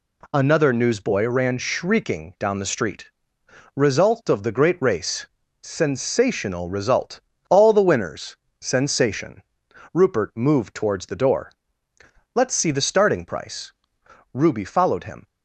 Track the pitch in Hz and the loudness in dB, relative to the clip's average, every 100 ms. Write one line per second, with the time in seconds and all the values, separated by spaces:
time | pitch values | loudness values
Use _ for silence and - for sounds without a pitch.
0 | _ _ - 143 139 156 151 117 120 110 | _ _ -4 0 2 4 4 4 0 0
1 | - 98 117 127 127 127 - - 170 226 | -2 0 0 0 -2 -4 -6 -6 -2 -2
2 | - 90 80 - 101 101 95 - 113 - | -2 -8 -8 -6 -4 -4 -6 -4 -6 -6
3 | - _ _ _ _ - - - 143 131 | -20 _ _ _ _ -20 -14 0 0 4
4 | 202 233 - 120 110 107 160 180 131 87 | 2 2 -2 -2 -2 2 0 2 0 0
5 | - - - _ _ _ - - 151 135 | -4 -10 -12 _ _ _ -18 -2 -2 -2
6 | - - 254 - 107 87 87 98 101 120 | -4 0 0 0 -6 -6 -6 -4 0 0
7 | - - _ _ _ 185 220 208 185 135 | 0 -18 _ _ _ 6 6 6 4 2
8 | 87 67 - - _ _ - 131 143 - | 0 -10 -16 -20 _ _ -4 -2 0 0
9 | 120 - - - _ _ _ - - 160 | 0 0 -12 -18 _ _ _ -20 -6 2
10 | 185 113 101 113 131 147 107 - 107 98 | 2 2 -4 -2 2 2 0 -4 -4 -4
11 | - 95 135 90 - _ _ _ _ _ | -6 -2 0 0 -4 _ _ _ _ _
12 | _ _ _ 226 254 - 170 139 - 185 | _ _ _ -2 0 0 -2 -2 0 2
13 | 202 101 85 80 - - - _ _ _ | 2 0 -4 -10 -10 -14 -16 _ _ _
14 | _ - _ 123 160 110 92 180 180 95 | _ -20 _ 0 0 0 -4 0 0 -2
15 | - 62 _ _ | -6 -18 _ _